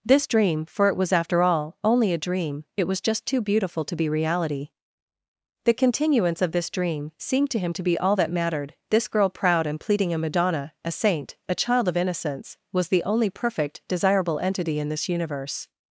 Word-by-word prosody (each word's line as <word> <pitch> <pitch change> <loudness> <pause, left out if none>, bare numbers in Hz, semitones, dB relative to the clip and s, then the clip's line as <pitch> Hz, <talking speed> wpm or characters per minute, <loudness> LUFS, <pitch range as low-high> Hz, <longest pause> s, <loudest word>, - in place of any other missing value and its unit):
This 270 +5 +5
dream 190 -11 +2
for 200 +4 +2
it 200 - +1
was 190 0 0
after 175 0 +3
all 160 -3 +1
only 225 -2 +4
a 170 - +1
dream, 155 -3 -3
it 190 - +1
was 190 +1 -2
just 220 0 -1
too 260 0 +1
beautiful 200 -7 0
to 170 - -5
be 160 -1 0
reality 155 -2 -1 0.9
the 235 -1 +4
continuance 250 - +2
of 180 -3 +1
this 175 -2 -1
dream 160 -5 -3
seemed 275 +2 0
to 225 - 0
him 175 -3 -2
to 180 +2 -5
be 175 -1 +2
all 190 +4 +2
that 180 -4 +1
mattered, 165 -4 -2 0.2
this 220 0 +3
girl 205 -3 +2
proud 175 -4 +2
and 150 +1 -4
pleading 200 -1 0
a 165 - -1
Madonna, 160 -2 -1
a 165 - -3
saint, 170 -6 -1
a 180 - +1
child 245 +2 +1
of 180 - 0
innocence, 175 -6 -3 0.2
was 180 -2 +1
the 180 0 +2
only 215 +1 +1
perfect, 195 - -3
desirable 180 -3 +2
entity 180 -5 -1
in 150 0 -3
this 155 +5 -2
universe. 155 -6 -4
180 Hz, 200 wpm, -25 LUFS, 160-205 Hz, 0.9 s, This